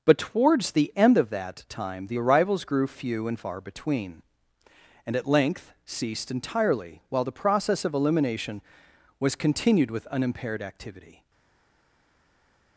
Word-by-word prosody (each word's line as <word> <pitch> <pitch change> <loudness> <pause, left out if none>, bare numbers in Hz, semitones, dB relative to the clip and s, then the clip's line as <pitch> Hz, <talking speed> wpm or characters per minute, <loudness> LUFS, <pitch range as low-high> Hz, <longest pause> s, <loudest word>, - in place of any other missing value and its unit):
But 160 - +9
towards 250 - +3
the 150 -2 +2
end 225 +4 +7
of 115 - +3
that 95 -1 -8
time 95 0 -8
the 120 - -4
arrivals 155 +11 +3
grew 135 -2 0
few 115 -5 -5
and 115 -1 -4
far 95 -4 -9
between, 100 - -6 0.8
and 115 +2 -3
at 125 - -3
length 145 +3 +1
ceased 115 0 -6
entirely, 125 - -2
while 130 -1 0
the 130 - -6
process 200 +4 +1
of 170 -6 -2
elimination 140 -8 0 0.6
was 135 0 +1
continued 155 - +2
with 115 -1 -7
unimpaired 125 -5 -4
activity. 95 - -15
130 Hz, 135 wpm, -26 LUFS, 110-160 Hz, 0.8 s, But